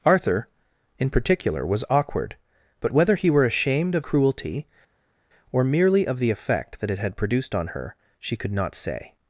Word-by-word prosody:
Arthur, - - +3 0.5
in 135 +1 -1
particular, 160 +9 +1
was 105 +8 -1
awkward; 145 +2 0 0.4
but - - -2
whether 165 - +5
he 180 -1 +2
were 145 -4 +5
ashamed 140 +9 +1
of 165 -4 -1
cruelty, 140 0 0 0.9
or 130 0 +2
merely 185 +8 +4
of 130 -1 -3
the 120 -2 +2
effect 105 - -3
that 105 -1 -4
it 95 - -3
had 100 -4 -4
produced 125 +5 -1
on 85 - -2
her, - - -10 0.2
she - - -5
could 100 - -6
not 95 -4 -2
say. - - -6
135 Hz, 175 wpm, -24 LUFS, 110-155 Hz, 0.9 s, whether